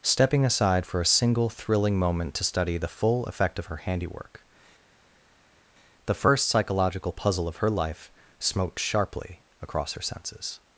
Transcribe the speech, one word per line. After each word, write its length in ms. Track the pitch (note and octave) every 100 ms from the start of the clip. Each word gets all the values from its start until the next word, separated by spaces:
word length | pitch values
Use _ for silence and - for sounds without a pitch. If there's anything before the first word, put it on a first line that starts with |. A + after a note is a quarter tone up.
Stepping 400 | - - C3+ C#3
aside 400 | C3+ - G2+ F#2
for 160 | - -
a 80 | G2+
single 440 | - A#2+ A#2 A2+
thrilling 480 | - - G#2+ G#2 G2
moment 340 | F2+ E2+ E2+
to 100 | -
study 340 | - F#2 F2 E2+
the 100 | E2
full 380 | - A2 B2 -
effect 320 | - F#2 -
of 80 | -
her 100 | E2
handiwork, 720 | - F#2 E2+ - - - _ _ - _ _ _ _ _ _ _ _ _ _ _ _ _ -
the 80 |
first 340 | G2+ - C#3 -
psychological 640 | A2+ G2+ F#2+ F#2 F2 F2
puzzle 340 | - G#2 F2+ E2
of 100 | -
her 120 | G#2+
life 420 | G#2 D#2+ D#2 - - - _
smote 400 | - G2 F2+ -
sharply 680 | - G#2+ G2 - - E2+ _ _
across 320 | - D#2 D2
her 80 | -
senses. 580 | - - - - - - _